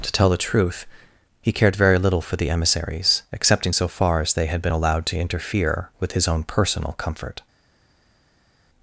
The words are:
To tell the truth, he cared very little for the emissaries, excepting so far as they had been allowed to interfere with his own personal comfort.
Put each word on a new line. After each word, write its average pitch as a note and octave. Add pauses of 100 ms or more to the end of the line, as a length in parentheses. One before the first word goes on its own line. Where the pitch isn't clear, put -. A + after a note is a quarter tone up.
To -
tell A2+
the F2+
truth, F#2 (520)
he -
cared G2+
very F#2+
little F#2
for -
the D2
emissaries, E2 (100)
excepting -
so F2+
far E2+
as D#2
they E2
had E2
been E2+
allowed D#2+
to F2
interfere E2+ (100)
with F2+
his -
own E2
personal -
comfort. - (1400)